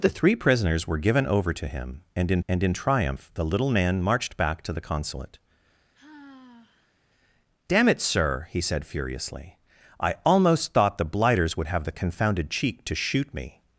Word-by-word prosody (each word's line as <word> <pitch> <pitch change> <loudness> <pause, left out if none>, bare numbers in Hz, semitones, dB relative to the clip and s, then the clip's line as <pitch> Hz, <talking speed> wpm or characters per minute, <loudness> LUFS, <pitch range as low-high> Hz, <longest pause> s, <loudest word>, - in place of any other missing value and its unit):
The 190 - +5
three 185 +5 +3
prisoners 100 - +2
were 80 - -2
given 115 - +2
over 100 -5 +1
to - - -8
him 65 +3 -10
and 90 +1 -1
in 90 -2 +2
and 90 +1 -1
in 90 - +2
triumph 100 - -1
the 85 - -3
little 100 +12 0
man 95 -4 +2
marched 115 +6 0
back - - -2
to - - -6
the - - -7
consulate. 75 -1 -7 2.3
"Damn 215 +6 +6
it, - - +2
Sir," 75 +1 +1
he 90 - -3
said 75 -4 -2
furiously, 65 -4 -8 0.4
"I - - 0
almost 165 -4 +5
thought 100 -2 +4
the - - -1
blighters 100 0 +1
would 80 - -3
have 85 -1 -3
the 80 - -6
confounded 90 0 -2
cheek - - -3
to - - -4
shoot 140 +1 -1
me." 65 -2 -11
90 Hz, 175 wpm, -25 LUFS, 80-125 Hz, 2.3 s, Damn